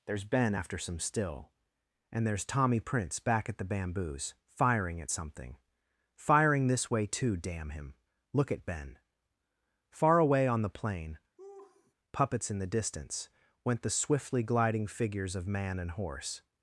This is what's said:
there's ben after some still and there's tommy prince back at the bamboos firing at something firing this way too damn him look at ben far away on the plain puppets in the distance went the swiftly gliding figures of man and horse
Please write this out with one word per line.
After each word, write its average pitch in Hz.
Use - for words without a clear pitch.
there's 104
ben 113
after 95
some 85
still 80
and 113
there's 104
tommy 127
prince 104
back 113
at 107
the 98
bamboos 90
firing 101
at -
something 73
firing 147
this 127
way 110
too 110
damn 82
him 73
look 135
at -
ben 71
far 160
away 139
on 117
the 104
plain 82
puppets -
in 101
the 95
distance 92
went 120
the 113
swiftly -
gliding 113
figures 101
of 92
man 98
and 85
horse 80